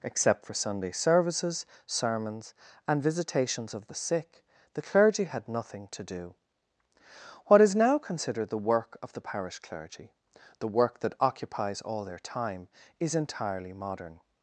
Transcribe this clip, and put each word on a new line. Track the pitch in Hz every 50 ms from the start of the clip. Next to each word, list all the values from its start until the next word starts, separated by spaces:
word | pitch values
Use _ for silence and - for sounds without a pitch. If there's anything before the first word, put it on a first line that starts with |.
| -
Except | 131 - - - 117 104 - -
for | - 104
Sunday | - - 110 101 98 92 90
services, | 87 - - 160 165 180 170 175 165 - - 175 170 - - _ - - _
sermons, | - - - - 117 113 110 110 107 107 110 110 - _ _ - - - - _
and | - 151 147 135
visitations | 156 160 175 165 - - 143 131 120 - - 113 107 -
of | 107 -
the | - 98
sick, | - - - 170 165 - _ _ - _ _ _ _ _ _ _
the | 147
clergy | - - - 196 208 220 208 - 196
had | 156 131 117 -
nothing | - 113 117 113 - - 101 101 95
to | - - 101
do. | 87 95 90 87 87 90 _ _ _ _ _ _ _ _ _ _ _ _ _ _ - - - - - - - _
What | - 208 208
is | 214 208 190
now | 220 220 247 285
considered | 302 - - 180 156 - 139 110 113 110 -
the | 113
work | 107 101 110 117 113 113 _ - -
of | - - -
the | -
parish | - - - 104 95 90 - -
clergy | - - 92 80 78 80 - 76 - - _ _ _ _ _ - - - - _
the | 120
work | 110 101 117 120 117 - -
that | - 107 - _
occupies | 135 131 - - - - - - 107 101 101 -
all | - 101 110 107 101
their | 98 87 87
time | - - - 127 117 107 95 90 90 _ _ - - - _ _
is | 175 156 151
entirely | 160 156 - - - 117 101 95 92 92 92
modern. | 92 98 98 98 95 92 90 82 82 82 _ _ _ _